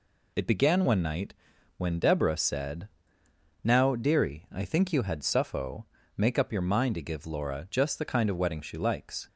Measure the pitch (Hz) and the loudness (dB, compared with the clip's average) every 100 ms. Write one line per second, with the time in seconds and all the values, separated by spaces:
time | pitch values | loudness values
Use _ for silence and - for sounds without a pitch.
0 | _ _ _ - 92 95 139 185 170 101 | _ _ _ -4 0 2 4 4 4 4
1 | 80 78 101 - _ _ _ _ 90 85 | 2 -2 -6 -10 _ _ _ _ -2 2
2 | 135 185 87 78 - 71 69 78 104 _ | 2 4 2 2 -2 -4 -4 -6 -10 _
3 | _ _ _ _ _ _ 113 123 135 120 | _ _ _ _ _ _ 2 4 4 0
4 | 123 160 85 73 - - 95 165 185 147 | 2 2 0 -4 -10 -6 -2 0 2 2
5 | 98 76 - 127 143 73 67 76 - _ | 0 -2 0 -2 0 -4 -6 -8 -14 _
6 | _ - 113 117 127 104 90 104 131 87 | _ -2 0 0 -2 0 0 0 0 -2
7 | 73 78 82 76 71 69 82 - 147 - | -4 -6 -4 -4 -4 -6 -4 0 0 -2
8 | - 127 107 87 87 78 - 82 107 76 | -2 0 0 0 -2 -2 -8 -4 -2 -2
9 | - - - | -8 -14 -12